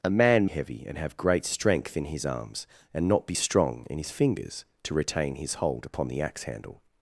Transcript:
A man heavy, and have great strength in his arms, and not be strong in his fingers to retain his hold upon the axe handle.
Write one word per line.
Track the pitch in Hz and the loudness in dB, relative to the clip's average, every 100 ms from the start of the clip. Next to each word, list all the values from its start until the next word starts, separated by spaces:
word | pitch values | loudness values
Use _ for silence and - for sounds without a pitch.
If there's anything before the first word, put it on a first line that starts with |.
A | 95 | 2
man | 101 120 117 | 4 6 6
heavy, | 98 78 67 58 - | 4 -2 -6 -8 -10
and | - | -6
have | 78 - | -6 0
great | 90 90 - | 2 2 0
strength | - 110 82 - - | 0 4 2 0 -4
in | 73 | -4
his | 78 69 | -4 -4
arms, | 62 53 53 - - _ | -4 -8 -12 -14 -20 _
and | 80 90 | -2 2
not | 104 - | 2 2
be | |
strong | 87 - 101 73 58 58 | -2 2 4 4 0 -8
in | 76 | -8
his | 76 | -8
fingers | - 139 101 - - - _ | 2 2 2 -6 -12 -16 _
to | - | -2
retain | 76 71 82 73 67 | 0 0 0 -2 -4
his | 71 - | -6 -2
hold | 82 62 - | -2 -2 -6
upon | - 67 | -4 -2
the | 64 | -2
axe | 76 - | -4 -6
handle. | - 55 50 - _ _ | -8 -8 -10 -18 _ _